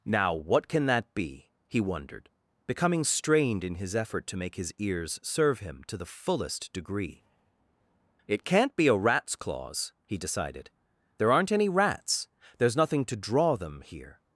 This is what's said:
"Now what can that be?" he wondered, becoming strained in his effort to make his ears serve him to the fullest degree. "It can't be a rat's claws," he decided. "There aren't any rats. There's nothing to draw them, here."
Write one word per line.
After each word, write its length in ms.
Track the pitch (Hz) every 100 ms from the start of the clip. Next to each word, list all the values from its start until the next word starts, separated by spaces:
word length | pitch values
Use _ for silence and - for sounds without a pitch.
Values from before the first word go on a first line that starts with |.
"Now 280 | - 107 92
what 340 | 82 78 131 -
can 180 | 160 139
that 260 | 120 -
be?" 380 | - 80 67 _ _ _
he 120 | 123
wondered, 500 | 95 82 69 55 _ _ _ _
becoming 380 | - 127 175 170
strained 600 | 147 - - 156 135 101
in 120 | 92
his 200 | 87 95
effort 300 | 110 110 95 -
to 100 | 95
make 180 | 90
his 180 | - 82 -
ears 420 | 104 87 80 -
serve 380 | - - 151 123
him 240 | 95 67 -
to 100 | 101
the 80 |
fullest 680 | 87 - - 170 78 - -
degree. 500 | 95 82 101 87 - _ _ _ _ _ _ _ _ _ _ -
"It 180 | 107
can't 300 | - 185 269
be 120 | - 151
a 80 |
rat's 400 | 104 107 135 -
claws," 580 | - 104 65 64 - - _
he 120 | _ 95
decided. 520 | 90 - 76 65 - _ _ _ _ _
"There 140 | 110
aren't 200 | 139 190
any 180 | 208 208
rats. 580 | 180 202 - - - - _ - _
There's 180 | 120 120
nothing 280 | 156 147
to 100 | 127
draw 420 | 113 95 123 170 127
them, 240 | 82 73
here." 400 | - 78 67 - _